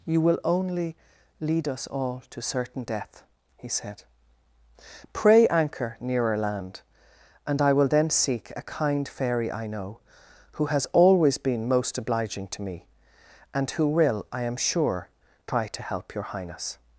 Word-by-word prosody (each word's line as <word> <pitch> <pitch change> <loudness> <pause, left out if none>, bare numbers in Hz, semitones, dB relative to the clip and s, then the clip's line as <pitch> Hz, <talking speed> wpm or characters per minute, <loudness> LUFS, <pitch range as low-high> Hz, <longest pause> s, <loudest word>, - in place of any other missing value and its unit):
'You 165 -1 +2
will 170 +1 +4
only 175 -1 -1 0.4
lead 160 0 -1
us 135 -2 -4
all 130 -2 -4
to 120 - -11
certain 125 +1 -3
death,' 110 -3 -8 0.3
he - - -13
said. - - -4 1.1
'Pray 220 +2 +8
anchor 145 -8 -1
nearer 120 -3 0
land, 105 -3 -5 0.6
and 145 0 0
I 140 -1 +5
will 140 0 +5
then 150 +3 +3
seek 130 -7 +2
a - - -7
kind 145 -2 -2
fairy 120 -3 -2
I 110 +1 -6
know, 105 +1 -8 0.5
who 150 -1 -1
has 145 -3 +1
always 175 -5 +6
been 120 -3 -2
most 125 -1 +1
obliging 110 -4 -3
to 100 +1 -8
me, 90 -3 -8 0.7
and 135 -1 -1
who 155 -3 +1
will, 150 -9 +2
I 125 0 -4
am 120 0 -3
sure, - - 0 0.4
try - - -1
to - - -8
help - - -7
your - - -5
Highness. 90 -4 -7
130 Hz, 155 wpm, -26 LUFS, 115-150 Hz, 1.1 s, Pray